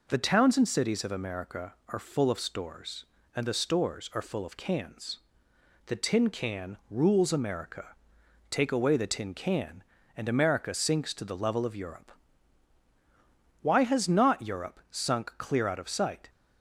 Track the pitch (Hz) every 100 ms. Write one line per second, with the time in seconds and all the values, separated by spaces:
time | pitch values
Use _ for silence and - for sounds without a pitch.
0 | _ 135 - 196 262 254 240 - 117 107
1 | 101 98 95 90 87 90 90 _ - 110
2 | - - 135 113 - - 85 80 - -
3 | - _ _ - 120 110 - 170 131 -
4 | - 113 - 110 90 - - 170 90 -
5 | - - _ _ _ _ _ _ - 123
6 | - 226 233 - 120 101 92 104 _ 107
7 | 170 202 180 160 110 87 82 - - -
8 | _ _ _ _ _ - 143 127 131 147
9 | 104 - 101 92 - 180 82 85 _ _
10 | _ - 113 123 160 135 - 95 - 156
11 | 139 - 101 92 110 110 120 104 87 80
12 | - - _ _ _ _ _ _ _ _
13 | _ _ _ _ _ _ 147 208 240 269
14 | 180 175 262 226 107 92 87 - _ -
15 | - 120 110 _ - 139 107 92 87 -
16 | 175 87 - _ _ _